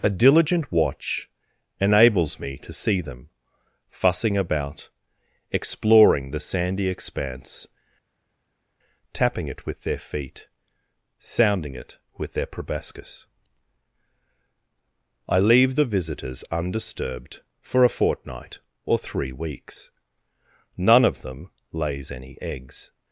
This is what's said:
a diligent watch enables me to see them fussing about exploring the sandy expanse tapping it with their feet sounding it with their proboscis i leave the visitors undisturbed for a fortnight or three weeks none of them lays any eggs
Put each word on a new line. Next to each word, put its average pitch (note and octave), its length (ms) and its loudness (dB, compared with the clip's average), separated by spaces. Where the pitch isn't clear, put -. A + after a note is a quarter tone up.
a A2 60 2
diligent C#3+ 600 4
watch - 580 -2
enables G#2 600 4
me C#2 240 -8
to - 100 -12
see G2 280 0
them C#2 280 -10
fussing G2+ 460 0
about D2 520 -4
exploring F#2+ 800 4
the D2+ 80 -2
sandy F#2 480 -2
expanse C2+ 800 -6
tapping G#2+ 340 0
it - 180 -8
with - 200 -6
their D2 140 0
feet - 500 -8
sounding F#2 580 0
it - 220 -14
with D2 160 -6
their D2 140 -2
proboscis - 800 -8
i F#2 100 2
leave B2+ 380 4
the D3 80 4
visitors E2 680 -2
undisturbed E2 920 -4
for B2+ 240 2
a A#2+ 100 2
fortnight - 640 -2
or A2 140 2
three C#2 340 -4
weeks - 580 -8
none A2+ 280 6
of E2+ 160 2
them C2+ 300 -10
lays D2 400 -4
any C2 300 -10
eggs C2+ 520 -10